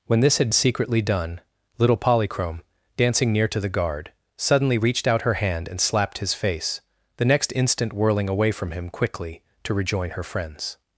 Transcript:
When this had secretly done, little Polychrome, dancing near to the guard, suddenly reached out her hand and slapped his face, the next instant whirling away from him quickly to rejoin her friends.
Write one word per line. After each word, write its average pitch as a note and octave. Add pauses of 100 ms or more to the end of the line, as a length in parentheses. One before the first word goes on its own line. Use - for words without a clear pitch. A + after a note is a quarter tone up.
When A2+
this C#3+
had A#2+
secretly A#2
done, F2 (360)
little A#2+
Polychrome, G2 (360)
dancing A#2+
near A2
to A2
the G2+
guard, E2 (260)
suddenly C3+
reached A#2
out A2+
her A2+
hand F2
and F#2
slapped -
his G2
face, - (360)
the A#2+
next C#3
instant B2+
whirling G#2
away G#2+
from F#2
him F2
quickly - (220)
to -
rejoin F#2+
her F2
friends. - (180)